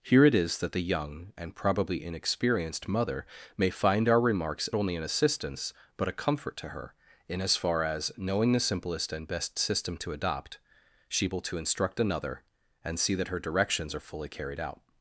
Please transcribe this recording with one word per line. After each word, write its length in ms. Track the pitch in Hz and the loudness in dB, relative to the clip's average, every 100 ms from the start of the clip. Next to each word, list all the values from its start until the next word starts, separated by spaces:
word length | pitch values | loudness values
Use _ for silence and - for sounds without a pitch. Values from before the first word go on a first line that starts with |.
Here 220 | - 127 | 8 8
it 80 | 147 | 10
is 240 | 113 85 - | 8 2 -2
that 120 | - | -2
the 100 | 95 | -2
young 500 | 87 85 73 76 92 - | 0 0 -2 -8 -14 -12
and 180 | 85 | -12
probably 480 | - 101 95 85 85 | 0 2 2 0 -2
inexperienced 840 | 85 82 - - 123 110 80 - - | -2 -6 -4 0 2 2 0 -6 -2
mother 380 | 104 120 65 - - - | 0 0 -2 -8 -18 -14
may 140 | - 95 | 0 0
find 400 | - 101 101 113 | 4 4 4 6
our 120 | 117 | 6
remarks 460 | 120 101 80 73 - 107 | 6 2 0 -4 -2 0
only 200 | 101 85 | 0 -2
an 80 | |
assistance 720 | 78 - 147 - 76 67 - - - - | -4 2 2 2 -6 -6 -10 -12 -20 -4
but 120 | 92 | -4
a 60 | |
comfort 440 | - - 143 - - | 0 -2 -2 -4 -10
to 120 | 78 | -10
her, 240 | - - _ _ _ - | -10 -12 _ _ _ -6
in 120 | 92 | -4
as 160 | 95 - | 0 0
far 280 | 90 82 | 2 2
as, 280 | 80 78 - - | 0 -2 -6 -4
knowing 340 | 92 98 120 | -2 2 4
the 80 | 123 | 4
simplest 540 | - 92 90 82 - | 2 -2 -2 -4 -4
and 140 | 80 80 | -6 -4
best 300 | 87 - - | -6 -4 -4
system 380 | - 101 - 85 | -2 -2 -2 -6
to 160 | - | -6
adopt, 460 | 73 92 69 - - _ _ _ _ _ | -4 -2 -4 -8 -20 _ _ _ _ _
she 200 | - | -2
able 180 | 95 92 | 0 -2
to 160 | - 85 | -4 -6
instruct 420 | 78 - 95 - | -4 0 0 0
another, 440 | 107 82 71 - _ _ _ _ | 0 0 -4 -10 _ _ _ _
and 160 | - 82 | -8 -4
see 160 | - 95 | -2 0
that 140 | 87 | -2
her 100 | 87 | -4
directions 560 | 80 87 - - 78 76 | -2 0 0 0 -4 -8
are 40 | |
fully 280 | - 78 76 | -10 -10 -8
carried 320 | - 69 80 | -8 -8 -6
out. 220 | 76 - _ _ | -8 -10 _ _